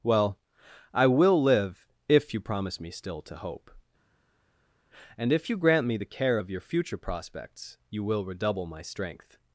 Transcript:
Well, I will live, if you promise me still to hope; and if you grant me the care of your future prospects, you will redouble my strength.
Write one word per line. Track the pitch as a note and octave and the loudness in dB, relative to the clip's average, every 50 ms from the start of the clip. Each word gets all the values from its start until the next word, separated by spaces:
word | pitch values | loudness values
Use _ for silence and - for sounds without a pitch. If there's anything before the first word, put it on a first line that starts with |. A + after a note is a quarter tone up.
| - | 2
Well, | A#2 A2+ G#2+ G#2 G2+ F#2+ _ _ _ _ _ _ - - - - _ - | 2 2 4 2 0 -2 _ _ _ _ _ _ -20 -20 -20 -20 _ 0
I | B2 C3 | 2 4
will | C3 B2+ C#3 F3 F#3+ F#3+ D#3+ C3+ | 4 6 6 6 6 6 4 6
live, | C3+ C3 G#2+ G2+ F#2+ F2 _ _ _ _ _ _ - | 4 4 4 2 -2 -8 _ _ _ _ _ _ 4
if | D3 D3 - - - | 4 4 4 2 -8
you | A2 | -6
promise | - - G#2+ G2 G2 F#2 - - | -4 -4 -4 -4 -4 -4 -6 -8
me | D#2+ E2 | -12 -14
still | - - - G2 E2+ D#2 - | -14 -12 -10 -10 -10 -10 -10
to | - E2 | -14 -14
hope; | E2 G2 F2 D2 - _ - - - _ _ _ _ _ _ _ _ _ _ _ _ _ _ _ _ _ _ _ _ _ _ _ - - - - | -10 -10 -10 -10 -12 _ -20 -20 -20 _ _ _ _ _ _ _ _ _ _ _ _ _ _ _ _ _ _ _ _ _ _ _ -20 -20 -20 -12
and | - A#2 A#2+ | -4 0 0
if | D3 D#3+ - - | 0 0 0 -4
you | A#3 | -4
grant | F#3+ E3+ D#3+ D#3+ D#3+ B2 | 2 4 4 4 4 2
me | B2 A#2 | 0 -2
the | G#2 G2+ | -2 -4
care | - - - C3+ C3 A#2+ | -8 -6 -2 0 0 2
of | G#2+ F#2 F#2 | 0 -2 -4
your | F#2+ F2+ | -8 -10
future | - _ - E3+ F3 - - | -8 _ -4 -4 -2 -4 -8
prospects, | - - - F2+ E2+ E2 - - D2 A#1 - _ - - - - _ _ _ | -8 -6 -6 -6 -6 -8 -10 -12 -14 -14 -14 _ -20 -20 -20 -20 _ _ _
you | - G#2 G2+ | -8 -6 -2
will | G#2 A2 G#2+ F#2+ | -2 -2 -2 -2
redouble | F#2+ F#2 F2+ G#2+ G#2+ G2 F#2+ F2+ | -6 -6 -2 -2 -2 -2 -2 -6
my | E2 D#2 D#2+ | -8 -10 -12
strength. | D#2+ - - - F#2+ F2 D#2 - _ _ - _ _ _ | -14 -12 -8 -6 -6 -6 -8 -14 _ _ -20 _ _ _